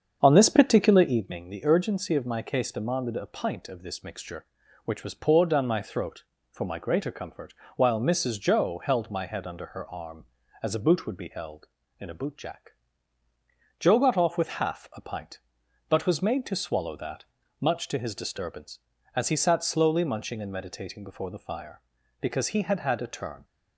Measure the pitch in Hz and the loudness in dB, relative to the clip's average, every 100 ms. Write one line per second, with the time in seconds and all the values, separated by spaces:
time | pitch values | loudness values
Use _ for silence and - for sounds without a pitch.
0 | _ _ 139 156 220 - 277 220 - 196 | _ _ 8 8 8 6 8 6 8 6
1 | 156 120 95 87 87 98 151 170 185 196 | 6 2 -2 -12 -10 -4 2 2 2 -4
2 | - 151 123 117 - 135 117 117 110 131 | 0 -2 0 -6 -2 -4 -4 -4 -4 -2
3 | 120 117 - - 226 110 - 90 90 - | -4 -6 -8 -6 -4 -4 -10 -12 -12 -10
4 | 87 - - 82 _ _ _ _ - 107 | -12 -12 -12 -12 _ _ _ _ -8 -6
5 | 101 - - 160 175 151 127 110 101 127 | -8 -4 4 4 6 2 2 -2 -2 -4
6 | 87 - _ _ _ - 98 85 - 185 | -4 -8 _ _ _ -8 -6 -4 -2 -2
7 | 143 - 87 - 80 - - - 123 113 | -2 -8 -12 -12 -18 -18 -18 0 2 2
8 | 127 175 135 104 - 220 107 87 - 127 | 0 0 -2 -2 2 2 2 -4 0 -2
9 | 110 98 90 107 92 87 87 95 - 90 | -2 -6 -6 -6 -8 -10 -10 -10 -10 -10
10 | 82 82 - _ _ - 113 107 117 180 | -10 -14 -20 _ _ -8 -6 0 2 2
11 | - 92 87 90 80 78 - _ _ _ | 0 -8 -10 -8 -10 -14 -20 _ _ _
12 | 95 82 143 - 85 73 - _ _ _ | -12 -6 -8 -8 -14 -14 -20 _ _ _
13 | _ _ _ _ _ _ _ _ 170 226 | _ _ _ _ _ _ _ _ 4 6
14 | 269 190 170 - 165 - 98 - - - | 6 4 2 2 -4 -2 -4 -4 -14 -16
15 | - 87 76 - _ _ _ _ _ 160 | -10 -10 -10 -20 _ _ _ _ _ 2
16 | - 156 196 269 - 175 - 104 82 78 | 2 0 0 -2 -4 -6 -2 -2 -2 -8
17 | 78 76 - _ _ _ 143 165 - 131 | -10 -10 -18 _ _ _ 0 0 -4 -4
18 | 117 104 - - 85 - - - _ _ | -4 -6 -8 -6 -8 -8 -16 -20 _ _
19 | _ - 120 156 - 165 - 160 160 165 | _ -4 -2 0 2 2 0 2 4 4
20 | 170 110 - 113 101 95 90 - 95 - | 0 -2 -4 -8 -6 -6 -8 -10 -10 -10
21 | 98 - 95 98 - 82 78 71 _ _ | -14 -8 -8 -8 -8 -10 -10 -18 _ _
22 | _ _ - 135 120 214 196 190 139 120 | _ _ -4 -2 -2 -2 -2 -2 -2 -2
23 | 123 - 87 71 - _ _ | -4 -8 -10 -10 -20 _ _